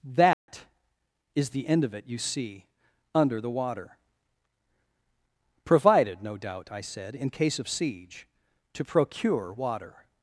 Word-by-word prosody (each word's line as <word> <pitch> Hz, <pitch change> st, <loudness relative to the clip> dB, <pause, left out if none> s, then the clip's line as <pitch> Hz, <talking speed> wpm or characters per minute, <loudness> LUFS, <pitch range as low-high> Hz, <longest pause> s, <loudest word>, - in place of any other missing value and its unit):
That 170 Hz, +6 st, +3 dB, 0.7 s
is 140 Hz, -3 st, 0 dB
the 135 Hz, +2 st, -5 dB
end 160 Hz, 0 st, +4 dB
of 125 Hz, -6 st, -2 dB
it 105 Hz, 0 st, -12 dB
you 120 Hz, -1 st, -7 dB
see 105 Hz, -5 st, -4 dB, 0.5 s
under 140 Hz, -8 st, +3 dB
the 120 Hz, +1 st, -5 dB
water." 125 Hz, -2 st, -5 dB, 1.7 s
"Provided, 165 Hz, -, +6 dB
no 105 Hz, -1 st, -8 dB
doubt," 95 Hz, -2 st, -10 dB
I 105 Hz, -, -8 dB
said, 100 Hz, +6 st, -10 dB
"in 135 Hz, -1 st, -4 dB
case 155 Hz, 0 st, 0 dB
of -, -, -7 dB
siege, 90 Hz, -, -5 dB, 0.5 s
to -, -, -4 dB
procure -, -, 0 dB
water." -, -, -7 dB
125 Hz, 135 wpm, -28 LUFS, 105-150 Hz, 1.7 s, Provided